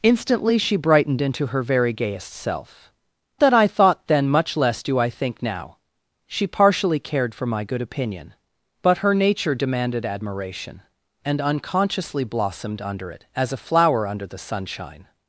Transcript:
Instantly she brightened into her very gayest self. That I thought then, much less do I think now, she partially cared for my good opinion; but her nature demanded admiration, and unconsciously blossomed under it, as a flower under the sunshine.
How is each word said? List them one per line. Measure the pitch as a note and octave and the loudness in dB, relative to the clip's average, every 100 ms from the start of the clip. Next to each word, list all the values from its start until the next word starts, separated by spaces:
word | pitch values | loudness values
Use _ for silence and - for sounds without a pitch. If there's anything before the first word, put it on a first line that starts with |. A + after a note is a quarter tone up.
Instantly | A3 A#3+ - A#3+ A3 A#3 | 4 2 2 0 2 0
she | - G3+ | 2 0
brightened | D#3+ D#3 D3 C3 | 6 4 4 0
into | C#3 C3 C3+ | 0 -2 -2
her | C3+ | -2
very | A#2+ C3 A#2+ | 0 2 2
gayest | A2+ A2 F#2+ - | 0 -4 -6 -12
self. | - A2+ D#2+ - - _ _ _ _ _ _ | -8 -6 -6 -10 -20 _ _ _ _ _ _
That | C#4 | 4
I | A#3 G#3+ | 6 4
thought | - F#3+ D#3 - | 6 4 4 0
then, | D3+ C#3 | 2 4
much | D3+ D#3+ D#3 | 2 2 0
less | B2+ A#2 | 0 0
do | - B2+ | -2 0
I | A#2+ | 0
think | - C3 - | -2 -6 -4
now, | A#2 F#2 C2+ _ _ _ _ _ _ | -6 -6 -12 _ _ _ _ _ _
she | - G3 | -4 -4
partially | - G3+ G3 F#3+ D#3 | 6 4 6 0 -2
cared | - C#3+ B2 | -2 -2 -2
for | - A#2+ | -4 -4
my | A2 | -4
good | G#2+ B2+ | -4 -6
opinion; | A#2+ - A#2+ F#2 D#2+ _ _ _ _ _ | -6 -6 -6 -6 -14 _ _ _ _ _
but | F3+ F3+ | 0 2
her | G3+ | 2
nature | G3 G3 G3+ D#3+ B2+ | 2 2 0 -2 -2
demanded | C3+ B2+ B2 A#2+ A2 | -2 -2 -2 -4 -4
admiration, | G2+ G#2 G2 F#2+ F2+ - F#2+ _ _ _ _ | -6 -6 -6 -8 -10 -14 -16 _ _ _ _
and | C#3+ D3 | -4 -2
unconsciously | C#3+ D3+ - F#3 G3 - - D3 | -2 -4 -2 0 0 -2 -4 -4
blossomed | A#2+ A#2 G2+ - G#2+ G#2 | -2 -2 -2 -4 -8 -6
under | G2+ G2 F#2 | -6 -8 -10
it, | - _ | -14 _
as | - B2+ | -4 -4
a | C3 | -4
flower | - E3 E3+ A#2+ G2+ | 0 4 4 4 -2
under | G2+ F#2+ | -4 -8
the | F#2+ | -12
sunshine. | - G#2 F#2+ - D#2+ D#2 F#2+ _ | -8 -6 -6 -10 -12 -14 -20 _